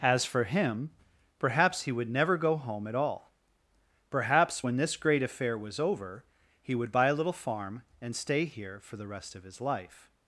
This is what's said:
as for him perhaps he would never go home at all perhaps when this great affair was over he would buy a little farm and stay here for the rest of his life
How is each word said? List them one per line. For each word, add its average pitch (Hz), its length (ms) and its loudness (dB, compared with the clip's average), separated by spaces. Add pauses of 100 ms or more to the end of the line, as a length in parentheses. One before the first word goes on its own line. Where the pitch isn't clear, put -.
as 127 240 4
for 123 200 0
him 127 440 0 (480)
perhaps 156 460 2
he 143 80 -2
would 117 180 -2
never 151 260 2
go 160 220 2
home 107 300 -6
at 113 80 -6
all 131 360 -2 (760)
perhaps 139 560 4
when 123 140 0
this 151 200 0
great 147 260 2
affair 120 360 -2
was 104 200 -8
over 107 460 -4 (380)
he 127 120 -2
would 117 180 -2
buy 127 160 6
a 147 60 4
little 160 180 0
farm 107 500 -6 (180)
and 120 140 -6
stay 147 300 0
here 101 340 -10
for - 180 -14
the 101 120 -8
rest 101 260 -10
of 92 80 -14
his 95 180 -16
life 120 480 -6 (200)